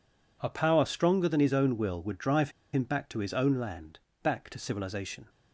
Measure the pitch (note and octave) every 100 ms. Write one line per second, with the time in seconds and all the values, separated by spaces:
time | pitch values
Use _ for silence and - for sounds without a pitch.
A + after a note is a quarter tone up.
0 | _ _ _ _ C3+ - D#3 D#3+ C3+ -
1 | F3 F#3+ F3 D3+ C#3+ C3+ C3+ A2 G#2 F2
2 | F#2 F#2+ C3+ D3+ C#3+ - _ C3+ B2 C#3+
3 | - A2+ G2+ - C#3 C3 A2+ E2 D#2 -
4 | _ _ D#3 A#2 - - - G#2 F#2+ G2+
5 | F#2+ - - _ _